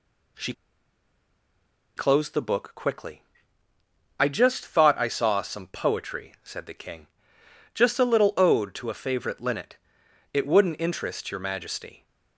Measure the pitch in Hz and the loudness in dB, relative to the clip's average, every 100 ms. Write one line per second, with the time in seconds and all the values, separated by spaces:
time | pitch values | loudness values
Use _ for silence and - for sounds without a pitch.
0 | _ _ _ - - - _ _ _ _ | _ _ _ -12 -10 -10 _ _ _ _
1 | _ _ _ _ _ _ _ _ _ - | _ _ _ _ _ _ _ _ _ -4
2 | - 143 151 151 113 101 - - 143 - | 2 2 2 -4 -2 -4 -4 -6 -6 -6
3 | 85 78 _ _ _ _ _ _ _ _ | -14 -14 _ _ _ _ _ _ _ _
4 | _ - 143 147 247 254 - - 156 - | _ -2 0 4 2 2 -2 4 4 4
5 | 120 - 113 101 - 104 92 - 151 104 | -2 0 0 0 -2 -12 -12 -2 0 0
6 | - 76 - _ - 90 87 80 - 82 | -4 -10 -12 _ -12 -12 -12 -14 -12 -14
7 | 76 _ _ _ - - _ - 233 - | -16 _ _ _ -20 -20 _ 2 2 4
8 | 247 226 202 - 185 127 98 - 117 - | 2 4 4 4 4 4 0 -6 -8 -6
9 | 156 127 117 - 123 107 - - _ _ | -4 -2 -4 -4 -4 -4 -8 -20 _ _
10 | _ _ _ 143 139 180 190 151 165 170 | _ _ _ -2 4 4 4 0 -4 -2
11 | 92 - - 95 95 95 90 - - - | -6 -6 -10 -6 -6 -6 -8 -10 -12 -18
12 | _ _ _ | _ _ _